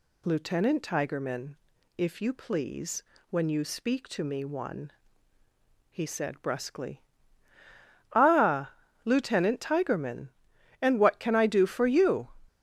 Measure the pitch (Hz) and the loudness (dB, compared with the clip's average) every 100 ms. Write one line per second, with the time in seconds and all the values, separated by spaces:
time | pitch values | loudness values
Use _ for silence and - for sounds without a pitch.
0 | _ _ 175 160 - 175 220 302 - 160 | _ _ -2 -2 -2 -2 0 0 -2 -2
1 | 143 143 135 123 139 143 _ _ _ - | -2 -4 -6 -6 -8 -16 _ _ _ -6
2 | 175 - 220 262 - 175 120 - 175 - | -6 -2 -6 -6 -4 -4 -4 -8 -8 -10
3 | _ _ _ 175 160 151 151 - 233 254 | _ _ _ -2 0 -2 -4 -6 -4 -4
4 | - - 147 139 139 143 127 - 147 _ | -6 -8 -4 -4 -6 -6 -8 -10 -14 _
5 | _ _ _ _ _ _ _ _ _ - | _ _ _ _ _ _ _ _ _ -8
6 | 156 - 143 143 151 131 - - 131 143 | -8 -6 -8 -6 -6 -6 -8 -10 -10 -12
7 | _ _ _ _ _ _ - - - _ | _ _ _ _ _ _ -20 -20 -20 _
8 | _ 220 294 330 208 139 143 _ _ _ | _ 6 6 8 4 2 -4 _ _ _
9 | 220 269 - 214 185 254 - 320 370 190 | 0 0 2 2 2 -2 -2 0 0 -2
10 | 131 120 135 _ _ _ _ _ 262 240 | -2 -8 -14 _ _ _ _ _ 0 4
11 | 208 - 240 226 220 208 185 - 247 277 | 4 4 0 2 4 4 2 2 2 4
12 | 381 131 123 - - _ | 4 2 -6 -18 -20 _